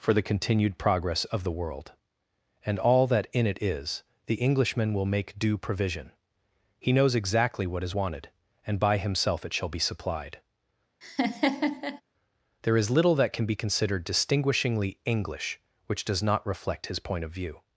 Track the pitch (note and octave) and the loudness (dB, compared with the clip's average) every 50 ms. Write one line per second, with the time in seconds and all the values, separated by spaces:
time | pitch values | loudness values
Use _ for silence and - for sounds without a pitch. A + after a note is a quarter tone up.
0 | - - G#2+ G#2+ G2+ - G#2+ G2 - - A2+ G#2+ G#2 G#2 F#2+ - - G#2+ F#2+ F2+ | 4 4 4 4 4 2 0 0 2 2 4 4 4 2 0 2 2 2 2 2
1 | E2 F2+ D#2+ - - - - G#2 F2+ F#2 E2 E2+ E2+ D#2+ C#2 C#2 - - - _ | 0 -2 -2 -2 -4 -4 -4 -4 -2 -4 -4 -2 -4 -6 -6 -8 -12 -16 -20 _
2 | _ _ _ _ _ _ _ _ _ _ _ _ _ G#2+ G#2 F#2+ - A#2+ B2+ B2+ | _ _ _ _ _ _ _ _ _ _ _ _ _ -2 -2 2 4 4 6 6
3 | C3 B2 B2 G#2+ G2 - - B2 A#2 G#2 F#2 - G#2+ G2 E2 C#2+ C#2+ E2 - - | 4 4 2 0 0 0 0 2 2 2 0 0 -2 -2 -2 -2 -6 -8 -10 -12
4 | _ _ _ _ _ - A#2+ - B2 C3+ C#3+ C3+ B2 - - A#2 A2 G#2+ G#2+ G2 | _ _ _ _ _ -4 -2 0 2 2 2 2 2 0 0 0 0 0 0 0
5 | G2 G2 G2+ G2+ G2+ - - G2+ G#2+ G#2+ G#2+ G2 - - G2+ F#2 G2+ F#2 E2+ E2 | 0 2 0 0 0 -4 -6 -2 0 0 0 0 -2 -6 -2 -2 -2 -2 -2 -6
6 | C2+ - _ _ _ _ _ _ _ _ _ _ _ _ _ _ - B2+ B2+ C3+ | -10 -14 _ _ _ _ _ _ _ _ _ _ _ _ _ _ 0 2 4 4
7 | C#3 C3+ A#2+ A#2 G2 F#2 G2 A2+ A#2 A#2+ - - G2 F2+ F2 F2 F2+ F2+ F#2 G2+ | 4 4 2 0 0 2 2 2 2 2 0 -2 -4 -2 -2 -2 -4 -2 -2 -2
8 | G2 F2+ D#2 C#2 - - _ _ _ _ _ _ _ - G#2+ F#2 G#2+ G#2 G#2+ G2 | -2 -2 -4 -8 -12 -18 _ _ _ _ _ _ _ -4 -2 2 2 2 2 2
9 | F2 G#2 F#2+ - - G#2 F2 D#2+ - E2+ - - - E2+ D#2+ E2+ - - F2 - | 0 -2 -2 0 0 0 -2 -2 -4 -6 -6 -4 -4 -4 -4 -4 -4 -4 -4 -6
10 | - F#2 E2 D#2 C#2+ C#2+ - - _ _ _ _ _ _ _ _ _ _ _ _ | -6 -4 -4 -4 -8 -12 -16 -18 _ _ _ _ _ _ _ _ _ _ _ _
11 | - - - - A#3+ A#3 A#3+ - - C4+ C4+ - D#4 C#4 C#4 - - C#4+ C#4+ - | -20 -10 -4 -2 -2 -2 -2 0 0 0 0 0 -2 -2 -2 -4 -8 -10 -10 -12
12 | _ _ _ _ _ _ _ _ _ _ _ _ - A#2 A2+ A2+ G#2+ G#2 B2 D3+ | _ _ _ _ _ _ _ _ _ _ _ _ 0 2 2 4 2 4 2 4
13 | E3+ F3+ E3 C#3 B2+ G#2 - - A2+ G#2 G#2+ - - G#2+ - - A2+ F#2+ G2+ F#2 | 4 4 4 4 2 0 0 -2 -2 -2 -2 -2 -2 -2 0 0 0 0 0 -2
14 | E2+ - F#2 - - - C#3+ C#3+ C#3 C#3 C3 - - B2 A#2 G#2+ G2+ G2 - _ | -2 -2 -2 -2 0 2 0 2 2 2 0 0 0 0 0 0 0 -2 -4 _
15 | _ A#2+ A#2 A2 F#2+ E2 C#2+ C#2+ - - - _ _ _ _ _ _ - G#2 - | _ -2 0 0 -2 -4 -6 -6 -8 -8 -10 _ _ _ _ _ _ -6 -6 -4
16 | - - G2+ F2 G#2 G#2+ G#2 - - G#2 F#2 - - G2 E2 - - - F#2 F#2 | -2 -2 -2 0 2 2 2 2 0 -4 -6 -4 -2 -4 -4 -4 -6 -8 -8 -8
17 | _ - F#2+ F2 E2 D#2+ E2 F#2 F2+ D#2+ C#2+ - _ _ _ | _ -4 -4 -4 -4 -6 -6 -6 -6 -6 -8 -12 _ _ _